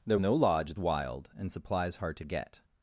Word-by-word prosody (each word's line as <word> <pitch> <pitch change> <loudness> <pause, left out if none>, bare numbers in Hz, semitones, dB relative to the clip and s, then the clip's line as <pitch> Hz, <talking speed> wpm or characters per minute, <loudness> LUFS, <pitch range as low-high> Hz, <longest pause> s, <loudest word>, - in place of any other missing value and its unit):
There 110 -1 +4
no 95 - +4
Lodge, 80 0 +4
wild, 70 -7 -1
and 95 -2 -6
supplies 90 -2 -1
hard 80 -7 -5
to 80 - -10
get. 75 - -6
85 Hz, 190 wpm, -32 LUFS, 75-95 Hz, -, There